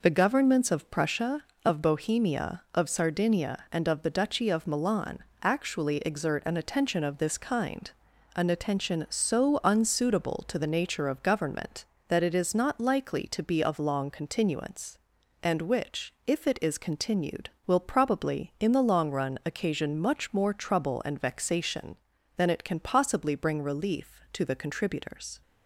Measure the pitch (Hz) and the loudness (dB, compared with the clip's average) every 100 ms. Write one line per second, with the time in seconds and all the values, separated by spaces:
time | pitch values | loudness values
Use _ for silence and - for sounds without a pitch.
0 | 170 156 190 262 269 262 247 160 - - | 4 4 4 6 6 4 4 -2 -2 -2
1 | 151 - 233 294 - _ 220 151 156 156 | 0 0 -2 -4 -8 _ 0 2 2 2
2 | - 233 208 139 - - _ - 160 - | 0 2 2 0 -4 -8 _ -2 0 0
3 | 165 160 220 208 143 - - 165 160 156 | 0 2 2 2 0 -6 -6 -2 0 0
4 | 160 185 208 - 226 160 160 147 175 214 | 0 0 -2 0 0 0 0 -2 0 0
5 | - - - _ 185 277 - - 147 147 | -4 -10 -16 _ -2 -2 -4 -4 -2 0
6 | 160 147 156 147 - 170 - 277 277 180 | -2 -2 -2 0 -2 -4 -2 0 0 0
7 | 147 143 156 - - 240 190 - - _ | -2 -2 -2 -2 -4 -2 -2 -6 -14 _
8 | _ _ _ - 175 175 - 196 - 165 | _ _ _ -2 0 0 0 -2 0 -4
9 | - - - 226 277 294 190 214 220 - | -2 -4 0 2 4 4 4 4 2 2
10 | 247 202 - - - 165 151 165 175 - | 2 2 0 -6 -6 -4 0 0 -2 -2
11 | 143 131 185 208 147 - - - - _ | -2 -2 0 0 -2 -6 -10 -14 -20 _
12 | _ 170 170 180 175 214 269 - 240 269 | _ 2 2 0 0 0 0 0 0 0
13 | 262 147 - - 160 160 156 151 151 143 | -2 -6 -4 -8 -2 0 0 0 -2 0
14 | 139 - 147 - 214 147 - - - - | -4 -6 -4 2 2 0 -6 -12 -14 -16
15 | _ _ _ _ 175 165 170 240 - - | _ _ _ _ -2 0 0 -2 -2 -10
16 | - _ - 302 - 247 160 147 - 147 | -12 _ -2 0 0 0 0 -2 -4 -4
17 | - 208 151 - - _ - 180 180 262 | 0 0 -2 -6 -10 _ 2 2 4 2
18 | 262 190 143 143 180 _ 220 262 247 180 | 4 2 0 -4 -6 _ 2 4 4 4
19 | 156 139 135 131 165 - 170 151 147 151 | 2 0 -2 -2 -6 -2 -2 0 -2 0
20 | 196 294 - 202 202 202 - 185 139 120 | 0 -2 -2 0 0 -2 0 0 0 -4
21 | - 143 131 - - 170 - - - - | -4 -4 -4 -4 -2 -2 -2 -6 -10 -16
22 | _ _ _ - 180 170 - 165 - 262 | _ _ _ 0 2 2 -2 -6 2 2
23 | 277 165 151 143 160 151 143 143 196 170 | 2 0 -2 0 0 0 -2 -2 -2 -4
24 | - - - - 156 131 147 - 202 143 | -8 -20 -16 -4 -2 -2 -4 -2 -4 -4
25 | - - - - _ _ | -10 -14 -14 -16 _ _